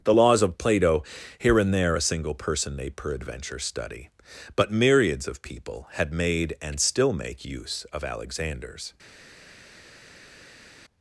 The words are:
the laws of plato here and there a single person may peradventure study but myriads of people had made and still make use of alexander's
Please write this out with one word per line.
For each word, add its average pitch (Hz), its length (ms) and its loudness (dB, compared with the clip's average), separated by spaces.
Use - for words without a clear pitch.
the 107 100 6
laws 117 280 8
of 90 140 0
plato 90 480 2
here 117 220 6
and 98 140 2
there 87 220 2
a 78 60 -2
single 78 340 -4
person 73 420 -4
may 67 140 -8
peradventure 65 680 -8
study 58 520 -10
but 101 160 2
myriads 110 560 4
of - 160 -10
people - 500 -14
had 78 200 -2
made 82 500 0
and 73 160 -8
still - 340 2
make 62 320 -8
use - 500 -10
of 73 100 -6
alexander's 64 920 -8